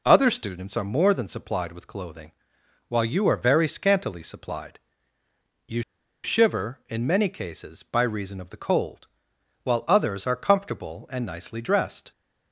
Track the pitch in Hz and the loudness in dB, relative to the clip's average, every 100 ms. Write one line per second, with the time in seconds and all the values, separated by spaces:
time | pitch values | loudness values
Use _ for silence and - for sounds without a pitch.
0 | 123 175 262 - 104 90 95 117 98 123 | 6 6 6 0 -6 -6 -4 -4 -2 2
1 | 190 170 - 139 - 98 87 85 - 101 | 2 2 -2 -8 -4 -4 -2 -8 -10 -8
2 | 90 80 78 _ _ _ _ _ _ 117 | -8 -10 -16 _ _ _ _ _ _ 0
3 | 113 156 202 101 120 151 156 - 196 196 | 2 2 2 4 4 4 2 0 2 2
4 | 113 87 - - - 85 76 - _ _ | 0 -6 -12 -12 -8 -8 -8 -18 _ _
5 | _ _ _ _ _ _ _ 117 - _ | _ _ _ _ _ _ _ -4 -4 _
6 | _ _ - - 226 107 104 139 _ 117 | _ _ -2 2 4 2 -4 -8 _ -4
7 | 123 190 202 - 92 80 80 82 - 120 | 0 2 0 -2 -8 -8 -12 -14 -4 0
8 | 123 107 95 98 87 - - 175 87 - | 0 -2 -4 -8 -10 -10 0 0 0 -10
9 | - _ _ _ _ _ - 120 - 123 | -20 _ _ _ _ _ -2 -2 4 4
10 | 143 98 127 123 - 196 - - 82 87 | 4 -2 -4 -2 4 2 2 -8 -6 -10
11 | - 127 110 85 - 120 120 196 110 - | -8 -6 -4 -6 -8 -8 0 0 0 -8
12 | - _ _ _ _ | -18 _ _ _ _